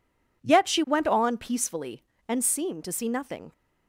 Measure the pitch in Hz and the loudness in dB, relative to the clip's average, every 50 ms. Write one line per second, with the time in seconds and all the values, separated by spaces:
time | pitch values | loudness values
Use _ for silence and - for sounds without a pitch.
0 | _ _ _ _ _ _ _ _ - 240 294 370 392 - - 349 311 262 294 311 | _ _ _ _ _ _ _ _ 4 6 6 6 6 4 0 0 2 2 2 2
1 | 302 285 214 220 233 240 240 226 - - 240 233 - - - 160 139 127 113 - | 2 2 2 2 2 2 0 -4 -4 -4 -2 -2 -2 -4 -4 -6 -8 -8 -10 -14
2 | _ _ _ _ _ - 233 254 240 - - 285 330 359 202 160 151 185 170 - | _ _ _ _ _ -4 -2 0 0 0 0 0 -2 -4 -6 -6 -8 -8 -6 -4
3 | 240 226 240 262 277 - - - 92 160 _ _ _ _ _ _ _ | -4 -4 -4 -4 -6 -8 -12 -14 -14 -18 _ _ _ _ _ _ _